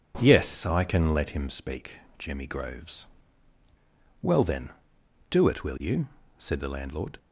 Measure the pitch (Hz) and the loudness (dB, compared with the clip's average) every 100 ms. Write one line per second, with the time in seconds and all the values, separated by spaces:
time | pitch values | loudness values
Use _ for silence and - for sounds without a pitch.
0 | _ - 120 104 - - 92 85 92 92 | _ 2 6 6 6 0 2 0 2 2
1 | 80 76 73 71 69 - - 65 - - | 4 2 -2 -4 -6 -6 -8 -10 -12 -20
2 | - _ - 69 67 69 64 62 78 - | -20 _ -10 -8 -8 -8 -8 -10 -10 -10
3 | - - _ _ _ _ _ _ _ _ | -12 -20 _ _ _ _ _ _ _ _
4 | _ _ 185 165 120 67 64 - _ _ | _ _ 0 2 2 -2 -8 -18 _ _
5 | _ _ _ 180 175 - 71 65 76 151 | _ _ _ 4 4 2 -6 -6 -2 -2
6 | 135 - _ _ - 73 69 69 67 73 | -4 -10 _ _ -4 -2 -4 -6 -6 -6
7 | 95 - _ | -8 -10 _